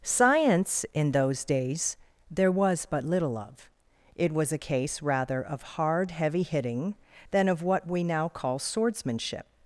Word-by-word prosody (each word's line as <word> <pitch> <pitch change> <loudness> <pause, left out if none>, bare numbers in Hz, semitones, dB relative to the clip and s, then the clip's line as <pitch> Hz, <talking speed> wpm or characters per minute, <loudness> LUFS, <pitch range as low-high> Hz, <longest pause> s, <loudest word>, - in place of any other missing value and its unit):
Science 250 - +5
in 150 -1 +2
those 135 -1 +1
days 135 +2 0 0.4
there 190 +2 +4
was 190 -3 +2
but 145 -3 -2
little 160 -7 0
of; 105 -1 -14 0.5
it 170 0 +1
was 155 -1 0
a 155 - -1
case 140 0 -3
rather 130 -2 0
of 140 -1 -8
hard, 165 +3 -1
heavy 165 +2 0
hitting, 150 - -3 0.4
than 195 -1 +4
of 175 -2 0
what 185 0 +1
we 175 0 -1
now 165 -1 0
call 130 -5 -4
swordsmanship. 140 - -2
160 Hz, 155 wpm, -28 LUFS, 135-185 Hz, 0.5 s, Science